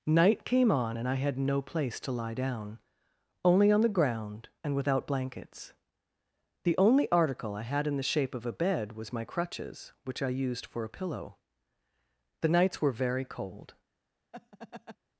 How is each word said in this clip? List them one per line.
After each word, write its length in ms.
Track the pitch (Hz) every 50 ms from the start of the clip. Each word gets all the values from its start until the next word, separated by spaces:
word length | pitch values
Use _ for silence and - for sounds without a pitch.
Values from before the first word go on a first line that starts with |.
| _
Night 380 | 156 156 165 165 190 220 - -
came 260 | - 247 254 254 220
on 260 | 156 131 120 113 113
and 140 | 117 117 127
I 60 | 131
had 220 | 131 139 143 131
no 240 | 131 135 135 139 139
place 380 | 135 - - 160 147 123 - -
to 100 | - -
lie 220 | 127 120 113 113 113
down 460 | 120 127 135 127 113 104 104 107 - _ _ _ _ _ _ _ _ _ _ _ _ -
only 260 | 180 175 196 202 208
on 120 | 208 214
the 80 | 226 233
ground 580 | 196 196 151 127 117 113 107 104 104 107 - - _ _ -
and 120 | 147 143
without 320 | 139 135 143 135 135 127
blankets. 680 | - 143 135 131 127 - 110 - _ - - - - _ _ _ _ _ _ _ _ _ _ _ _ _ _ _ _ _ _ _
The 120 | 175 165
only 340 | - 190 214 254 277 - -
article 440 | - 170 165 139 127 - - 107 101
I 80 | 104 117
had 240 | 113 143 143 147
in 100 | 147 143
the 60 | 139 131
shape 320 | - - 156 139 127 -
of 100 | 120 110
a 80 | 123 107
bed 420 | - 160 190 185 127 107 104 107
was 180 | 110 110 - -
my 120 | 117 113
crutches, 680 | - - 175 175 175 - - 76 65 - - - - _ _ _
which 200 | 131 131 - 139
I 60 | 127
used 360 | 127 131 135 127 123 - -
for 180 | - - 117 113
a 60 | 110
pillow. 480 | - - 185 180 139 101 78 - 104 _ _ _ _ _ _ _ _ _ _ _ _ _ _ _ _ _ _ _ _ _
The 80 | - 156
nights 320 | 165 175 180 185 - -
were 100 | 156 143
very 340 | 120 110 131 123 127 131 131
cold. 500 | - - - 107 95 - 101 - - - _ _ _ _ _ _ _ _ _ _ _ - - _ _ - _ 220 _ - 214 _ - 202 _ _ _ _